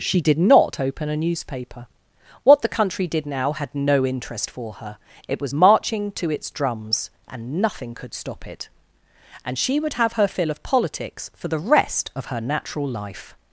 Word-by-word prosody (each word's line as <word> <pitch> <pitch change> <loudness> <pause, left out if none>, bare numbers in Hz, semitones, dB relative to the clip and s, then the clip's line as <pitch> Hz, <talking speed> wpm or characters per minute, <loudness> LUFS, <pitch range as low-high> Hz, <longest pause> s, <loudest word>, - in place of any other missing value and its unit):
She 185 - +2
did 150 -3 +3
not 180 - +6
open 135 +3 -3
a 150 - -2
newspaper. 135 -7 -5 0.6
What 285 +3 +9
the 230 - +1
country 195 -5 -1
did 155 -2 -3
now 140 0 -2
had 145 -3 -6
no 140 -1 +2
interest 125 -4 -4
for 115 -4 -9
her; 105 +2 -12 0.3
it 135 - -3
was 140 -2 -5
marching 205 +6 +4
to 170 -4 -3
its 150 - -4
drums, 110 -5 -2 0.2
and 130 +8 -6
nothing 130 - -2
could - - -13
stop - - -9
it. - - -11 0.8
And 125 +1 -4
she 275 +3 +2
would 305 -1 -3
have 230 -1 +2
her 210 -3 +3
fill 175 -5 -2
of 150 - -9
politics 260 -2 -2
for 170 - -7
the 160 -1 -1
rest 240 - +2
of 135 - -7
her 120 - -4
natural 145 +3 -3
life. 105 -6 -9
150 Hz, 185 wpm, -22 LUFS, 125-185 Hz, 0.8 s, What